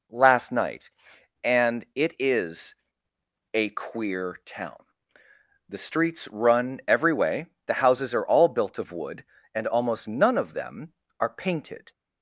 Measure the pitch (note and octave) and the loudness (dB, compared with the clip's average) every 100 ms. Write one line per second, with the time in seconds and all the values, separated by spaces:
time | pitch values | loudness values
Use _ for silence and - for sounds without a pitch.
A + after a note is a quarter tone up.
0 | _ A#2 C3 B2 - B2 E2+ A#1 - _ | _ 6 6 6 2 -2 -2 -6 -18 _
1 | - - _ _ A#2 B2 A#2+ A#2 - - | -20 -20 _ _ 0 2 2 -2 -8 -4
2 | D#3+ - C3+ A#2+ E2+ E2+ - - _ _ | -4 0 0 0 0 -2 -4 -6 _ _
3 | _ _ _ _ _ A2 A2 - - A#2 | _ _ _ _ _ -4 -2 -6 -10 -6
4 | G#2+ F#2 F#2 F2+ - - E2 - _ _ | -6 -4 -6 -10 -16 -12 -12 -14 _ _
5 | _ _ _ _ _ _ _ G2 - D#3 | _ _ _ _ _ _ _ -8 -4 -2
6 | E3 D#3+ - G#2 A#2+ A#2+ B2 C3 - A#2+ | -2 -4 -10 0 4 4 0 -8 0 2
7 | D#3+ C3+ E2 G#2 E3+ _ - A2+ C3 B2+ | 2 2 0 0 -8 _ -6 2 4 2
8 | C3 A2 - B2 E3 A#2 G2+ - G2 E2+ | 0 -2 2 4 4 2 -4 -4 -8 -8
9 | C#2+ D#2+ - _ _ A2 A2 A#2+ B2 A2 | -8 -10 -18 _ _ -6 0 0 0 -2
10 | - A2+ A3 A3+ F#2 D2+ B1 D#2+ D#3 _ | -4 0 2 2 -4 -8 -8 -12 -16 _
11 | _ _ A#2 - F#3+ E3 - - - _ | _ _ -4 -2 -4 -4 -6 -16 -18 _
12 | _ _ | _ _